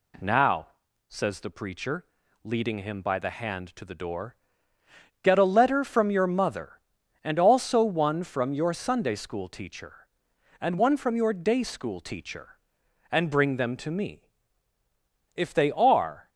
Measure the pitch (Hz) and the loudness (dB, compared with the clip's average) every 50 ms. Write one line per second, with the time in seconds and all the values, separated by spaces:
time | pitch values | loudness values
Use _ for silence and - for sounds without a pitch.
0 | _ _ - - 98 98 110 135 139 123 92 80 78 _ _ _ _ _ _ _ | _ _ -16 -6 -2 2 4 4 4 4 2 -2 -4 _ _ _ _ _ _ _
1 | _ _ - - - 104 95 - - 101 _ - 110 98 90 - - 123 147 180 | _ _ -6 -4 -4 -4 -4 -4 -12 -12 _ -8 -10 -10 -8 -8 -6 -6 -6 -6
2 | _ _ _ _ _ _ _ _ _ 110 120 117 110 117 110 101 98 107 104 98 | _ _ _ _ _ _ _ _ _ -4 -4 -2 -2 -2 -4 -4 -6 -8 -8 -4
3 | 92 101 95 95 92 92 - - 120 110 98 92 90 87 _ - 104 92 92 78 | -2 -2 -2 0 -2 -6 -6 -6 -6 -6 -6 -6 -10 -12 _ -18 -14 -14 -10 -10
4 | 90 85 85 85 101 120 _ _ _ _ _ _ _ _ _ _ _ _ - - | -8 -6 -6 -8 -8 -10 _ _ _ _ _ _ _ _ _ _ _ _ -20 -20
5 | - _ _ _ - 190 185 190 196 185 190 220 247 254 269 277 269 - - 233 | -20 _ _ _ 4 4 6 6 6 6 6 6 6 6 4 -2 -2 0 0 2
6 | 214 208 202 190 185 180 180 190 196 165 117 90 78 - - _ _ _ _ _ | 2 2 2 0 0 2 2 0 0 0 -2 -6 -12 -12 -18 _ _ _ _ _
7 | _ _ _ _ _ 156 151 165 175 208 254 254 - - - 233 226 220 180 160 | _ _ _ _ _ -4 0 4 6 6 6 6 2 0 2 2 2 2 0 0
8 | 151 151 151 170 180 - - 139 123 135 143 139 160 175 165 - - - 254 247 | 0 0 0 -2 -6 -6 -4 -2 -2 -2 -2 -2 -2 -2 -2 -4 -4 -2 -2 0
9 | 180 123 107 101 - - - 104 92 90 - - 101 85 - - - - - - | 0 -2 -4 -4 -8 -8 -8 -8 -8 -8 -10 -12 -12 -12 -12 -14 -16 -18 -20 -20
10 | _ _ _ _ _ _ _ _ _ _ _ _ - 165 180 175 226 269 294 269 | _ _ _ _ _ _ _ _ _ _ _ _ -4 -4 0 2 2 2 2 2
11 | - 254 233 233 226 220 214 180 160 208 233 254 233 - - - - 117 98 87 | 0 -2 0 0 0 0 -2 0 0 0 0 0 -2 -4 -8 -8 -8 -6 -6 -8
12 | - - - 82 - - - 78 - - - _ _ _ _ _ _ _ _ _ | -8 -10 -10 -10 -10 -12 -14 -14 -14 -18 -20 _ _ _ _ _ _ _ _ _
13 | _ _ - 160 175 160 143 143 143 143 135 123 127 117 127 - - 156 160 196 | _ _ -2 0 0 2 2 2 2 2 2 0 -2 -2 -2 -6 -6 -6 -6 -6
14 | 208 117 76 _ _ _ _ _ _ _ _ _ _ _ _ _ _ _ _ _ | -6 -8 -10 _ _ _ _ _ _ _ _ _ _ _ _ _ _ _ _ _
15 | _ _ _ _ _ _ _ - 175 - - 165 147 147 - 156 226 269 233 123 | _ _ _ _ _ _ _ -6 -6 0 2 2 2 2 2 2 4 4 4 4
16 | 85 78 76 - - _ _ | 2 -2 -6 -12 -20 _ _